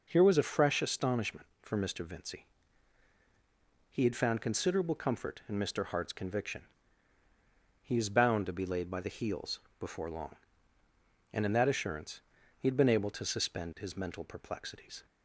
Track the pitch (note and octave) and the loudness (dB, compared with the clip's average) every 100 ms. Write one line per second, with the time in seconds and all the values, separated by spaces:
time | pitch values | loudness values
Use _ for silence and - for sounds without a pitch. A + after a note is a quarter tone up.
0 | _ E3+ F#3+ D#3+ - - D3 - C3+ - | _ 8 8 8 2 4 4 4 -2 0
1 | C3 B2 G#2 - - _ - G#2+ F#2+ - | 0 2 -2 -6 -20 _ -4 0 0 -4
2 | E2+ F2+ - - _ _ _ _ _ _ | -8 -8 -12 -14 _ _ _ _ _ _
3 | _ _ _ _ _ _ _ _ _ - | _ _ _ _ _ _ _ _ _ 0
4 | A#2+ A#2+ A#2+ A2+ A#2+ G#2+ F#3 F#3+ E3+ D#3 | 0 2 0 2 -2 0 0 0 -2 -2
5 | C3 A#2 - - - G2+ G2+ - G2 F2 | -2 -2 -6 -10 -6 -4 -2 -4 -2 -4
6 | E2+ - F#2+ G2+ - C#2+ - _ _ _ | -4 -8 -6 -6 -6 -12 -14 _ _ _
7 | _ _ _ _ _ _ _ _ - A#2+ | _ _ _ _ _ _ _ _ -2 -2
8 | G2+ G#2+ A#2+ A2 F#2 F2 F#2 F2+ F2 F#2 | 2 4 4 4 0 -4 -2 -2 -2 -4
9 | F#2+ - A2+ F#2+ - - _ _ F#2 - | -6 -4 -4 -4 -6 -12 _ _ -10 -6
10 | E2 D#2+ D2 - _ _ _ _ _ _ | -6 -6 -10 -12 _ _ _ _ _ _
11 | _ _ _ A2 G#2 A2 C3 C3 G2 D#2 | _ _ _ -2 2 2 2 0 -4 -8
12 | - - _ _ _ _ C3 C3 C3+ A2 | -10 -18 _ _ _ _ 0 4 6 6
13 | G2+ - G2+ A2 - G2 E2+ - G2 F#2 | 2 -4 -6 -4 -4 -4 -8 -8 -10 -6
14 | F#2 E2+ - F2 - - - - - - | -6 -8 -12 -14 -10 -10 -8 -14 -18 -18
15 | - _ | -20 _